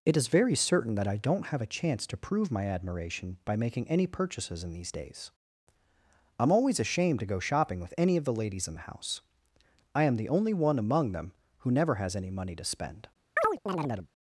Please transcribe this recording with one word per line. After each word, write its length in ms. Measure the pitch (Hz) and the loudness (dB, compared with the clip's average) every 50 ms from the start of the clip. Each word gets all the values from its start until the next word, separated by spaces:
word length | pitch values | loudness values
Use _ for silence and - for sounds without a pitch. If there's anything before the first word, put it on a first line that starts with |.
| _ | _
It 140 | 160 156 | 4 4
is 100 | 156 123 | 4 2
very 280 | - - 175 247 254 151 | 4 4 4 6 4 2
certain 400 | - - - 180 180 117 113 107 | 2 4 4 4 2 2 0 0
that 120 | 101 101 | 0 2
I 100 | 98 101 | 0 0
don't 300 | 104 - 127 139 147 120 | 0 2 2 2 2 0
have 140 | - 156 135 | -4 -2 -4
a 60 | 113 | -2
chance 400 | - - - - 165 135 101 - | -4 -4 -2 0 0 0 0 -2
to 100 | - - | -6 -8
prove 320 | - - - 190 214 214 170 | -8 -4 -2 0 0 2 0
my 160 | 120 98 101 | 0 0 0
admiration 720 | 98 95 90 90 92 90 85 85 85 - - - 92 92 - _ | 0 -2 -2 -2 -4 -4 -4 -4 -4 -6 -6 -6 -8 -8 -6 _
by 100 | - 107 | 0 0
making 320 | 107 117 120 - 123 117 | 2 0 0 -2 -4 -2
any 200 | - 160 180 185 | 0 2 2 2
purchases 560 | 180 - - 190 180 - - - - 87 82 87 | 0 0 -4 -4 -4 -4 -8 -8 -6 -6 -6 -6
in 100 | 85 82 | -6 -8
these 180 | 87 87 - | -8 -8 -8
days. 380 | - 80 73 - - - - - _ _ _ _ _ _ _ _ _ _ _ _ _ _ _ _ _ _ _ _ _ - | -8 -8 -10 -10 -12 -16 -16 -18 _ _ _ _ _ _ _ _ _ _ _ _ _ _ _ _ _ _ _ _ _ 0
I'm 120 | 117 143 | 4 4
always 300 | 185 226 262 277 - - | 6 4 4 2 2 0
ashamed 400 | 113 - - 175 180 180 147 113 | -2 -2 0 0 2 2 2 0
to 60 | 107 | -2
go 120 | 95 101 92 | -2 -4 -4
shopping 420 | - - 143 147 156 - - 90 | -2 0 2 0 2 0 -2 -6
with 120 | 87 - - - | -6 -8 -2 0
any 180 | 170 185 180 | 2 2 2
of 80 | 170 143 | 2 0
the 100 | 139 117 | 0 -2
ladies 320 | 110 110 107 95 95 - | 0 -2 -4 -4 -6 -6
in 80 | 82 | -8
the 160 | 80 85 - - | -8 -12 -12 -14
house. 340 | - - - - - - _ _ _ _ _ _ _ _ _ _ _ _ _ _ _ | -14 -12 -10 -10 -10 -10 _ _ _ _ _ _ _ _ _ _ _ _ _ _ _
I 80 | 139 156 | 2 4
am 100 | 143 123 | 4 4
the 140 | 110 110 - | 2 2 2
only 260 | 143 185 220 220 214 | 2 2 2 2 2
one 240 | 175 156 151 151 127 | 2 2 2 4 2
among 320 | 104 107 135 165 151 110 | 2 2 2 2 2 2
them 220 | 90 82 78 90 - _ _ _ _ _ | -2 -4 -6 -8 -14 _ _ _ _ _
who 140 | - 127 | 0 2
never 240 | 123 139 170 160 123 | 4 4 4 2 2
has 180 | 98 98 92 95 | 0 0 -2 -2
any 160 | 101 92 92 | -4 -4 -4
money 240 | 95 95 92 92 85 | -6 -6 -6 -6 -8
to 100 | 80 - | -8 -6
spend." 440 | - - - - - 78 104 - - _ _ _ _ _ 622 640 453 392 - _ 208 185 170 147 135 113 95 85 _ _ _ | -8 -6 -6 -8 -10 -10 -14 -20 -20 _ _ _ _ _ 0 2 2 0 -2 _ -4 -2 -2 0 -2 -2 -4 -6 _ _ _